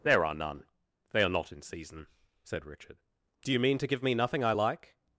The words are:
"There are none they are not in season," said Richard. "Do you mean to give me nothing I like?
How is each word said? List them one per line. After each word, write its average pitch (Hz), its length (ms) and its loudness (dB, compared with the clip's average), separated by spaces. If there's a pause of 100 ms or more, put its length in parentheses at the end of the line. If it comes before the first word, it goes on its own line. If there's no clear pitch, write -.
"There 117 220 6
are 76 80 -2
none 76 320 -6 (460)
they 107 120 2
are 92 60 4
not 90 220 -2
in 73 100 -16
season," 80 460 -14 (360)
said 78 220 -8
Richard. 76 320 -16 (460)
"Do 131 80 -2
you 127 80 2
mean 135 180 2
to 135 100 -4
give 127 140 -2
me 131 140 0
nothing 123 280 0
I 113 100 2
like? 107 440 0 (220)